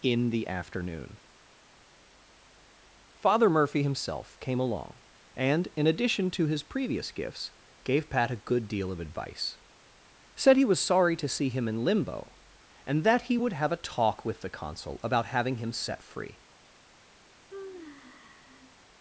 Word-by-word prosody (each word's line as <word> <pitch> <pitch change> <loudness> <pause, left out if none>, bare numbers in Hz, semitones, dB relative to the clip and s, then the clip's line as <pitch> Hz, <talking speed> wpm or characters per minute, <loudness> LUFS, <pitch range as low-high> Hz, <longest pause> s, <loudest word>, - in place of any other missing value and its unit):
In 120 -2 +2
the 115 -1 -2
afternoon. 90 -1 -7 1.9
Father 225 -3 +5
Murphy 150 -2 +3
himself 140 -2 -4
came 130 -1 -2
along; 125 -5 -3 0.4
and, 145 +7 +2
in 150 -1 +1
addition 185 +3 +2
to 170 -3 +1
his 150 -1 -1
previous 265 - -4
gifts, - - -7 0.3
gave 145 +4 +1
Pat 120 +1 +1
a 125 - -4
good 120 +1 -1
deal 100 -3 -4
of 90 - -8
advice: 80 -3 -6 0.8
said 265 -1 +8
he 270 - +7
was 190 -7 +4
sorry 180 -2 +5
to 155 -3 -3
see 140 +1 0
him 125 -2 -2
in 110 +1 -2
limbo, 195 -3 -1 0.5
and 150 +4 0
that 240 +2 +4
he - - +3
would 240 +1 +1
have 150 +2 -1
a 170 - -3
talk 110 -3 0
with - - -5
the - - -7
consul - - -10
about 115 0 0
having 125 +1 +1
him 115 0 -6
set - - -4
free. - - -12
135 Hz, 145 wpm, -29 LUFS, 115-175 Hz, 1.9 s, said